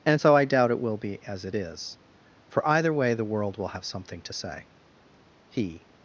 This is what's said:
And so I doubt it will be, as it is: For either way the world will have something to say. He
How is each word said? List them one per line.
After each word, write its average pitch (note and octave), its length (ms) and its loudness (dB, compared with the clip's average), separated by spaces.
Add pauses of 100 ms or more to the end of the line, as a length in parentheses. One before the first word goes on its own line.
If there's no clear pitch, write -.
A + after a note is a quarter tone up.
And D3+ 140 4
so D3 180 8
I C#3 100 6
doubt B2+ 260 4
it - 80 0
will A2+ 180 -2
be, G2+ 260 -8
as G2 200 -10
it F#2+ 120 -6
is: E2+ 440 -8 (500)
For - 200 -2
either D#3+ 260 2
way B2+ 200 2
the A2+ 120 -2
world G#2 320 -2
will F#2 120 -6
have F2+ 160 -10
something F2+ 380 -12
to - 100 -14
say. - 360 -12 (800)
He F2+ 400 -6 (160)